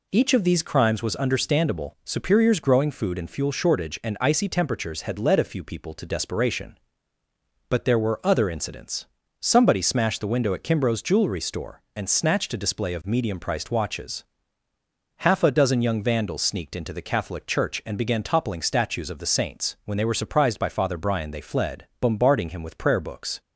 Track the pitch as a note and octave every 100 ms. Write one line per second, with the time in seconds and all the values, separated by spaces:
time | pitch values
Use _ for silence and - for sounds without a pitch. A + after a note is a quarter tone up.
0 | _ G3 B3+ B3 F3+ F3 - C#3+ A2+ A2
1 | A2+ - C3+ C3 - D3+ E3 F2 D2 _
2 | - - - G#3+ A3+ F#3+ C3+ C3 D3+ -
3 | G2 F2 E2 - C#3 - F3 B2+ D#2+ -
4 | A2+ G#2 C3 D#3 G2 F3+ D#3 A2+ E2+ D#2+
5 | - G2 A#2+ F#3 - F#2+ D2+ E2 D#2+ D#2+
6 | E2 E2 - F#2 B2 - - F#2 _ _
7 | _ _ _ _ _ _ _ B2 - A#2
8 | A2 A2 F#3 D#3+ G2+ D#2+ - C#2+ - -
9 | - _ _ _ - A#3+ A3 G#2 - B2+
10 | A2+ - G2+ A#2+ A2 F2+ - D#3+ B2+ A2
11 | - G3+ F3+ F2+ - F2 B1 - _ -
12 | G2 - D#3+ G3 - G#2+ F#2+ - F#2+ F2
13 | F#2+ A#2+ A#2 F#2 - D#2 - A#2 G#2 -
14 | B1+ - _ _ _ _ _ _ _ _
15 | _ _ E3+ F#3 D#3+ C3 C3+ B2+ A#2+ A2
16 | A2 A#2 G2+ D#2 - G2+ D#2 F#2 E2 E2
17 | - A2+ - E2+ - - A2+ - - G#2
18 | A#2 A2+ - D#3+ A#2 E2+ - B2 A2 -
19 | D#2 D2+ E2+ - F2 A#1 - - - G#2
20 | A2+ A2 - D#3 C3+ G#2 F2+ - F#2+ F2
21 | G2 F#2+ D#2 D2 - C#3 F2 C2+ - _
22 | A#2+ G#2+ B2+ C#3 E2+ F#2 D#2+ - D3 A2
23 | D2+ B1 - - _